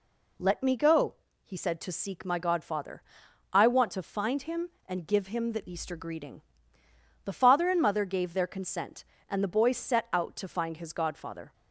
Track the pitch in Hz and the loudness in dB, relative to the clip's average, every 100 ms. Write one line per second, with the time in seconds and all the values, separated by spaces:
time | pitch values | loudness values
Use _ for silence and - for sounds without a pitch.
0 | _ _ _ _ 185 196 262 254 294 320 | _ _ _ _ 0 2 0 2 4 4
1 | 160 _ _ _ _ 185 180 165 - - | 2 _ _ _ _ -6 -4 -4 -6 -8
2 | 202 185 180 175 170 170 - 156 - - | -8 -8 -4 -2 0 -2 -2 -6 -6 -14
3 | _ - - _ _ 196 233 247 220 196 | _ -20 -20 _ _ 6 6 6 2 0
4 | - 214 214 269 - 339 349 _ - 185 | -6 -4 -2 -4 -4 -6 -6 _ -8 -8
5 | 156 208 190 233 233 220 - 175 - 165 | 0 0 0 -4 -4 -4 -8 -12 -10 -8
6 | 165 160 151 101 _ _ _ _ _ _ | -8 -8 -10 -14 _ _ _ _ _ _
7 | _ _ - - 247 285 349 370 247 196 | _ _ -10 4 6 6 4 2 2 2
8 | 196 185 180 180 180 196 185 180 131 - | 0 -2 0 -2 -2 -4 -6 -6 -8 -10
9 | - _ _ 196 190 214 233 262 - 240 | -20 _ _ -2 0 4 2 2 0 0
10 | - 175 170 - 185 - 165 156 165 - | 2 -2 -2 -8 -6 -4 -4 -6 -8 -4
11 | 160 151 123 95 110 _ _ | -4 -4 -12 -12 -14 _ _